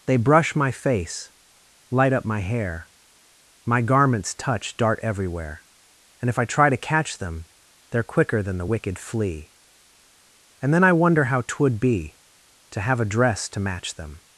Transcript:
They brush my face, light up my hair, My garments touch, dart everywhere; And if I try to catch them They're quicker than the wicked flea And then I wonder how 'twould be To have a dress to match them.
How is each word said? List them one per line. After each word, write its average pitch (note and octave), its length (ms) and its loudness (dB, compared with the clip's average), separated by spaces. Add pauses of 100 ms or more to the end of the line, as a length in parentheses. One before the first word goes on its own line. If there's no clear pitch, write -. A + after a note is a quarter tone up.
They C3 120 2
brush C#3+ 380 4
my C#3 160 0
face, - 600 -4 (600)
light C3 220 2
up C3 120 -2
my G#2+ 140 -2
hair, F#2 500 -6 (720)
My A#2+ 200 0
garments C3 500 2
touch, - 420 -6
dart A2+ 280 0
everywhere; E2+ 640 -6 (540)
And A#2+ 100 0
if A#2+ 100 -2
I B2 60 2
try D3 260 4
to B2+ 60 0
catch - 420 -2
them E2 260 -8 (460)
They're - 260 -2
quicker C3+ 240 2
than F#2+ 160 -4
the F2 140 -4
wicked G2+ 300 -4
flea F2+ 540 -6 (1080)
And C3+ 100 2
then F3 120 6
I F#3 80 8
wonder E3 320 4
how B2+ 180 0
'twould B2+ 380 0
be G2+ 360 0 (540)
To G#2+ 100 -8
have A#2 200 0
a A2+ 40 0
dress A2 440 0
to - 100 -8
match F#2+ 360 -6
them. D2+ 260 -16 (160)